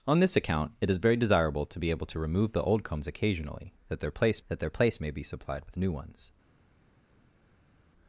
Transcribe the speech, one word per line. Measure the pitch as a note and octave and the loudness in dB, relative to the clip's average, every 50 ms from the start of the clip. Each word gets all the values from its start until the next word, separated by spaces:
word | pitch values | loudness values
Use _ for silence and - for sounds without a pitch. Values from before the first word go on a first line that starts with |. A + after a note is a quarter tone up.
| _ | _
On | C3+ D3 E3+ | 4 4 6
this | F#3 F3+ - | 6 6 4
account, | A2 - - E2 D#2 D#2 D2+ - _ | 2 2 2 0 0 0 -2 -2 _
it | G#2 F#2 | 0 0
is | F#2+ | 0
very | F2 F2 A2+ A#2 | 2 4 2 4
desirable | A#2+ A#2+ G#2+ G2+ F2 E2 D#2 C#2+ D2 D2 | 4 4 4 6 4 4 2 0 -2 -4
to | - - F2+ | -4 -4 -4
be | F2 E2 | -2 -2
able | E2 D#2+ D#2+ | 0 -2 -4
to | - - D#2+ | -6 -4 -4
remove | D#2 D#2 E2 F#2+ A2 A2 - | -2 0 0 0 0 2 0
the | E2 C#2 | 0 2
old | - G#2+ A2 - | 2 0 0 0
combs | - - D2+ D2 | -4 -6 -6 -6
occasionally, | D2+ - - - G#2+ G2 D#2+ D2+ - - - - - _ _ _ | -8 -6 -2 -2 -2 -2 -2 -6 -10 -10 -12 -14 -16 _ _ _
that | - - - | -10 -8 -6
their | - D2+ | -6 -8
place | - - A#2 A2+ G#2+ - - | -2 2 2 2 2 0 -4
that | - E2 - | -6 -6 -4
their | E2+ D#2 | -4 -6
place | - - A#2+ A#2 - - | 0 2 2 2 2 -2
may | D#2 D2+ | -6 -6
be | C#2+ D#2 | -6 -6
supplied | D2 - - C#2+ - - C#2 C#2 - | -8 -8 -10 -10 -8 -8 -8 -8 -10
with | - - | -10 -6
new | F2+ F#2 F#2+ | -4 -2 -2
ones. | D#2+ C#2 - - - - - - _ _ _ _ _ _ _ _ _ _ _ _ _ _ _ _ _ _ _ _ _ _ _ _ _ _ _ _ _ _ _ _ _ _ _ | -2 -4 -8 -12 -16 -18 -20 -20 _ _ _ _ _ _ _ _ _ _ _ _ _ _ _ _ _ _ _ _ _ _ _ _ _ _ _ _ _ _ _ _ _ _ _